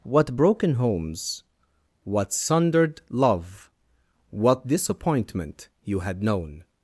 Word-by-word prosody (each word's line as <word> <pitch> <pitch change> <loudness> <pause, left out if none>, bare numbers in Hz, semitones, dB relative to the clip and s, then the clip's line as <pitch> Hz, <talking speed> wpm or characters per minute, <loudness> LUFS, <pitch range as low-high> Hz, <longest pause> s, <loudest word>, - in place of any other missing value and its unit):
What 145 0 +2
broken 170 - +3
homes, 85 -10 -3 0.6
what 100 0 -2
sundered 165 +4 +2
love, 105 -7 0 0.6
What 125 +4 +2
disappointment 145 - -2
you 100 -1 -3
had 95 0 -6
known! 85 -7 -3
120 Hz, 95 wpm, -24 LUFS, 95-155 Hz, 0.6 s, broken